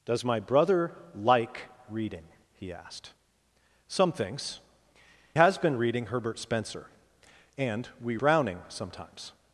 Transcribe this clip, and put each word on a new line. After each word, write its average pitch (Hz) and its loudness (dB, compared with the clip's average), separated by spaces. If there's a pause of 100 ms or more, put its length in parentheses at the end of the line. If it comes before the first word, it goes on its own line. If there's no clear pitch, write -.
"Does 117 -2
my 120 0
brother 165 2 (200)
like 113 2 (200)
reading?" 101 -6 (260)
he 92 -12
asked. - -16 (760)
"Some 185 2
things. 113 -6 (760)
Has 180 6
been 151 2
reading 117 0
Herbert 113 -4
Spencer. - -6 (720)
And 123 -4 (120)
we 117 -4
Browning 123 2
sometimes." - -14 (200)